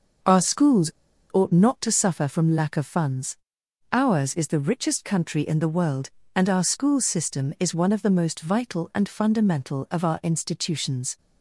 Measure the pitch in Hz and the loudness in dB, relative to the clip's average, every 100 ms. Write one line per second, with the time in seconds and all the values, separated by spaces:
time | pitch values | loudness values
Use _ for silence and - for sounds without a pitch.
0 | _ _ - 185 170 - 294 233 160 _ | _ _ 4 4 4 2 4 4 2 _
1 | _ _ _ 190 196 170 220 - 233 - | _ _ _ 0 4 6 4 2 -2 0
2 | 196 - 143 - 160 160 151 - 143 180 | 0 0 -2 0 2 2 0 -2 -2 -2
3 | 147 131 139 - _ _ _ _ _ 247 | -2 -4 -8 -14 _ _ _ _ _ 0
4 | 269 165 139 - 156 156 143 247 - 277 | 2 2 0 -4 -2 -2 -2 -2 -2 -4
5 | - 196 160 151 - 156 165 165 170 135 | -2 -2 0 -2 0 0 0 0 -2 -2
6 | 135 - - - 185 185 170 - 285 277 | -8 -14 -6 0 2 2 0 -2 0 0
7 | - 180 - 143 135 - 175 165 180 208 | 0 -4 -4 -4 -6 -2 -4 0 0 0
8 | 214 185 165 - 156 208 247 165 165 - | 2 2 0 -4 -4 -4 -2 -6 -6 -4
9 | 196 - 214 220 208 151 - 139 - 175 | -4 0 0 2 2 0 -2 -6 -4 -2
10 | 170 160 165 165 - 170 - 151 - 131 | 0 -2 -2 -4 -4 -6 -4 -4 -4 -4
11 | 127 - _ _ | -6 -10 _ _